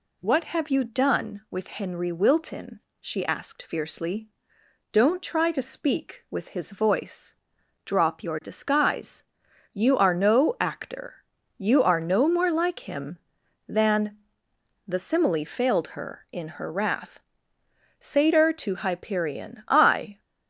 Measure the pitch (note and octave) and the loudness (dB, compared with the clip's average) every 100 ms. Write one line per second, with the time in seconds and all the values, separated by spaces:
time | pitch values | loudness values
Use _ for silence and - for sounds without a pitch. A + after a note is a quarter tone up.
0 | _ _ F#3 D4+ - E4 D4 C4+ A3+ - | _ _ 0 0 2 -4 0 0 0 0
1 | C#4 F#3 - G3+ _ F#3 - - F#3+ F3 | 2 2 -2 -10 _ -8 -8 -6 -6 -2
2 | F3 E3 G#3 D#4 - - F2+ G3+ _ _ | -4 2 4 4 0 -10 -12 -16 _ _
3 | - G3 - D#3+ - - - D#3+ D#3 - | -6 -4 -2 -4 -6 -10 -6 -4 -4 -4
4 | E3 G#3 A3 _ _ _ _ _ _ G#3+ | -4 -6 -8 _ _ _ _ _ _ 4
5 | C4 F#4 - D#4+ E4 E4 B3 - C#4+ F3 | 4 2 -2 0 0 0 -2 -2 0 -2
6 | - - _ F3 - F3 E3+ F#3+ A3 F#3+ | -4 -20 _ -8 -6 -6 -6 0 2 2
7 | F3 - - _ _ _ _ _ - G3 | -2 -10 -10 _ _ _ _ _ -2 2
8 | D#3+ - - D#3 - - - C#4+ C#4+ - | 2 0 -6 -6 -4 -6 0 2 2 0
9 | - - _ _ _ _ _ F#3+ A#3 C4+ | -6 -8 _ _ _ _ _ 0 2 4
10 | F#3+ F3 G3+ A#3 D#4+ - E3+ - - - | 4 4 4 4 2 0 -4 -4 -12 -12
11 | - - _ _ _ _ F#3+ C#4+ F#3 E3 | -12 -18 _ _ _ _ 2 4 4 2
12 | E3 G3 D4+ F4 F4+ D#4+ F4+ E4+ - D3 | 2 2 2 2 0 0 -2 -4 -8 -8
13 | D3 F3+ _ _ _ _ - G#3 G#3+ G#3+ | -8 -12 _ _ _ _ -4 0 2 2
14 | G#3 - _ _ _ _ _ _ - G#3+ | -2 -8 _ _ _ _ _ _ -6 -4
15 | - E4 C#4+ D#3+ D3+ - B3+ F#3+ - - | 0 2 2 0 -4 -2 2 2 -2 -10
16 | D3+ - _ F3 D#3+ - D#3+ E3 G3+ D3+ | -10 -12 _ -10 -10 -8 -6 -2 -2 -4
17 | - - _ _ _ _ _ _ _ _ | -8 -20 _ _ _ _ _ _ _ _
18 | - C#4+ D#4 D#4+ D#4+ D#4+ - F#3 G3 F3+ | -2 2 4 4 4 0 -4 -4 -4 -6
19 | - F#3 E3 C#3 F#2+ - - D4+ G3+ - | -4 -4 -2 -6 -10 -16 0 4 6 4
20 | G3+ - _ _ | -4 -16 _ _